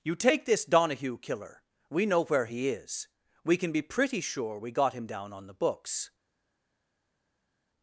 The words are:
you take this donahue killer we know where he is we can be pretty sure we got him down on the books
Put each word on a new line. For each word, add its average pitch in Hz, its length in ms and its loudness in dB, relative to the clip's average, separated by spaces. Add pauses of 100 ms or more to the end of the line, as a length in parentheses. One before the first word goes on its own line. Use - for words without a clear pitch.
you 165 120 -2
take 277 300 4
this 226 200 2
donahue 143 540 2
killer 101 420 -8 (280)
we 180 160 2
know 175 180 4
where 135 220 2
he 120 240 -2
is - 400 -8 (340)
we 170 140 4
can 175 120 -2
be 156 120 0
pretty 254 400 -2
sure 110 360 -6
we 117 140 -8
got 127 220 2
him 120 120 -8
down 101 280 -8
on 98 120 -14
the 98 80 -16
books - 560 -4 (1700)